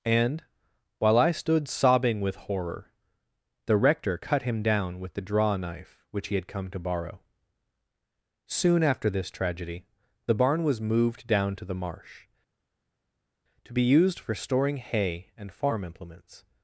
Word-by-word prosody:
And, 120 +7 +2 0.5
while 110 +1 +5
I 125 +8 +6
stood 160 -2 0
sobbing 125 -5 +3
with 95 -1 -2
horror, 95 -5 -6 0.8
the 110 - +5
rector 100 - +3
cut 145 - -1
him 115 -3 -2
down 100 -5 0
with 95 -3 -10
the 100 - -4
draw 105 +1 +1
knife 90 -1 -10
which 100 -1 -5
he 100 - -2
had 95 -2 -2
come 95 -2 -7
to 95 - -7
borrow. 85 -1 -5 1.3
Soon 175 -2 +3
after 130 -8 +2
this 95 -1 -3
tragedy, 90 -1 -5 0.4
the 115 - +3
barn 140 +8 +2
was 140 -8 0
moved 115 +2 0
down 100 -3 +2
to - - -11
the 95 0 -6
marsh, 90 -2 -9 1.4
to 120 - -17
be 125 - +2
used 160 +9 +5
for 110 - -4
storing 135 +5 0
hay 95 -8 -3
and 100 -3 -12
farm 115 -7 -2
implements. 85 0 -15
105 Hz, 155 wpm, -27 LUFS, 95-125 Hz, 1.4 s, I